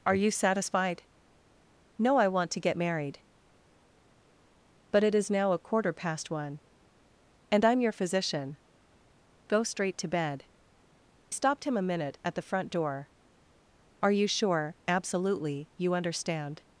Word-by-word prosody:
"Are 190 - +5
you 205 +2 +3
satisfied?" 190 -2 +1 0.9
"No 255 +5 +4
I 220 -5 +6
want 180 -3 0
to 190 - -4
get 175 -1 +2
married. 165 -5 -3 1.7
But 205 0 +6
it 215 0 +4
is 210 0 +3
now 195 -1 +3
a 175 - +2
quarter 215 0 0
past 160 -2 -5
one. 150 -2 -6 0.9
And 210 +2 +6
I'm 245 +2 +6
your 225 -2 +3
physician. 175 -8 -2 0.9
Go 210 +2 +3
straight 200 -4 -2
to 185 - -4
bed." 155 -6 -2 0.9
Stopped 275 +1 +1
him 280 -6 0
a 185 -2 -1
minute 155 -6 -3
at 175 - -3
the 180 - -6
front 190 -1 -2
door: 145 -5 -3 0.9
"Are 200 - +5
you 205 0 +3
sure, 175 -7 +1
absolutely, 180 -5 -1
you 180 -1 0
understand?" 165 -3 -3
185 Hz, 140 wpm, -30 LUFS, 160-205 Hz, 1.7 s, I